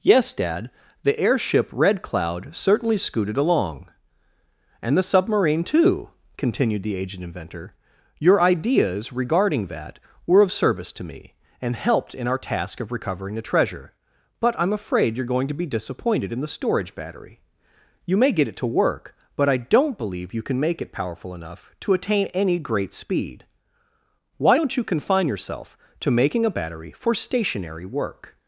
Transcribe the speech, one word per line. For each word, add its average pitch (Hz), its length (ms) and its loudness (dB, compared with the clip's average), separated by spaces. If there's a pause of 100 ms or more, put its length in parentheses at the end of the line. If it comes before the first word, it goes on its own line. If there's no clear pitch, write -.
Yes, 233 300 6
Dad, 90 380 -4 (320)
the 139 160 2
airship 185 520 2
Red 175 300 2
Cloud 90 540 -4
certainly 226 420 2
scooted 107 400 -2
along." 135 520 0 (920)
"And 123 160 2
the 185 60 2
submarine, 185 600 2
too," 175 460 2 (280)
continued 110 440 0
the 101 140 -4
aged 92 260 -6
inventor. 85 540 -12 (420)
"Your 175 240 6
ideas 165 720 2
regarding 131 540 0
that 78 320 -10 (260)
were 185 160 6
of 190 100 4
service 98 420 0
to - 100 -10
me, 82 320 -12 (260)
and 123 140 -2
helped - 400 0
in 123 120 -4
our 127 120 0
task - 400 -6
of 113 120 -6
recovering 98 440 -6
the 113 80 -6
treasure, 95 500 -2 (460)
but 233 180 0
I'm 185 160 0
afraid 151 440 0
you're 127 80 -4
going 127 240 0
to 151 40 -4
be 151 140 -4
disappointed 123 640 -2
in 117 100 -4
the 151 60 -4
storage 127 480 -4
battery. 80 440 -12 (680)
You 180 100 2
may 254 140 4
get 156 160 2
it 104 100 -10
to 127 100 -2
work, 120 480 -2 (200)
but 139 140 2
I 131 80 2
don't 233 420 2
believe 90 340 -6
you 113 80 -2
can 127 180 -2
make 165 220 -2
it - 100 -8
powerful 90 440 -8
enough 85 460 -14
to 202 120 2
attain 202 340 0
any 180 300 0
great 110 380 -2
speed. 101 500 -4 (920)
Why 180 200 4
don't 302 220 0
you 247 80 0
confine 185 420 0
yourself 92 500 -6 (220)
to 135 120 0
making 147 340 4
a 220 60 2
battery 82 420 -6
for - 220 0
stationary 90 720 -4
work?" 113 520 -6 (100)